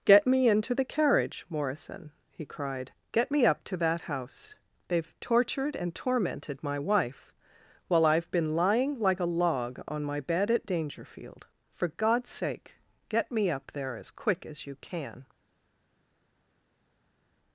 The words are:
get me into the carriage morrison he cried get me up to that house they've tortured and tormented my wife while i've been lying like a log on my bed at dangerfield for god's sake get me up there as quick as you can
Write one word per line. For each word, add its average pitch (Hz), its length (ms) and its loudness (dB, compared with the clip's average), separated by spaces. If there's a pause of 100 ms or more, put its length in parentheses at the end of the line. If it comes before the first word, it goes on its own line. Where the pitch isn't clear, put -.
get 202 220 8
me 254 240 4
into 214 240 2
the 262 100 0
carriage 202 640 0
morrison 151 640 -6 (200)
he - 140 -10
cried 135 460 -8 (200)
get 233 180 0
me 285 160 2
up 156 200 2
to 180 120 -6
that 165 240 0
house - 540 -8 (320)
they've 170 320 -2
tortured 254 560 0
and 175 180 -4
tormented 151 720 -2
my 143 160 -2
wife 151 520 -2 (560)
while 165 180 4
i've 160 260 2
been 160 240 0
lying 240 440 2
like 190 220 2
a 175 60 0
log 165 640 0
on 151 160 -4
my 147 160 -2
bed 175 300 -2
at 226 160 0
dangerfield - 840 -6 (280)
for 170 140 -2
god's 226 400 0
sake - 460 -6 (340)
get 233 220 0
me 214 180 0
up 135 240 -4
there 131 240 -4
as - 140 -12
quick - 340 -2
as - 200 -10
you 139 100 -8
can 131 500 -10 (2250)